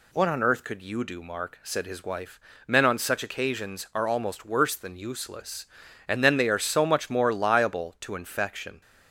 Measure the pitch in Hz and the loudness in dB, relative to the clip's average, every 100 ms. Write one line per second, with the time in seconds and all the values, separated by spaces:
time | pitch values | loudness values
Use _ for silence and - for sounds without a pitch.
0 | _ - 185 143 117 120 - 101 92 110 | _ 0 2 4 2 2 -2 -10 -6 -4
1 | 120 87 85 85 90 - - 104 92 90 | -4 -8 -8 -6 -6 -10 -6 -6 -4 -8
2 | 92 92 92 - - - - 123 135 117 | -6 -8 -8 -18 -20 -20 2 4 4 2
3 | - 127 123 - 131 113 101 95 - 107 | 0 -2 -2 -4 -4 -4 -8 -10 -6 -2
4 | 113 117 107 - 107 117 147 - 95 90 | 0 0 -2 -8 -4 2 2 0 -10 -10
5 | 107 127 - - - - - - - - | -10 -8 -10 -12 -12 -14 -14 -20 -20 -16
6 | - 117 135 139 120 104 - 151 156 151 | -4 4 6 6 4 2 2 2 4 2
7 | - 123 120 107 104 117 113 90 85 - | 2 2 2 2 4 4 4 0 -8 -10
8 | - 92 85 - 101 - - - _ _ | -8 -8 -8 -4 -4 -6 -14 -16 _ _
9 | _ | _